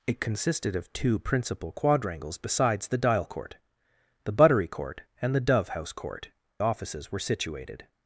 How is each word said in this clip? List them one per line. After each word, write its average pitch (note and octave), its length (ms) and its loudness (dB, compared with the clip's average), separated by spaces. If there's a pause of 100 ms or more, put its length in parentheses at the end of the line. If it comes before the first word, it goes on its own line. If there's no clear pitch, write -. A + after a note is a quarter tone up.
It A#2+ 120 -2
consisted A2+ 560 -2
of F2 180 -4
two A#2 260 2
principal - 520 -2
quadrangles F#2+ 680 0
besides A#2 500 0
the B2+ 100 -2
dial A#2 280 2
court, - 320 -10 (680)
the G#2+ 80 -2
buttery A#2 360 6
court - 340 -8 (200)
and C3 140 -2
the C3+ 60 2
dove B2 280 2
house E2 220 -8
court, - 400 -10 (280)
offices F#2+ 500 -4
were G2 100 -4
situated. C#2+ 680 -6 (180)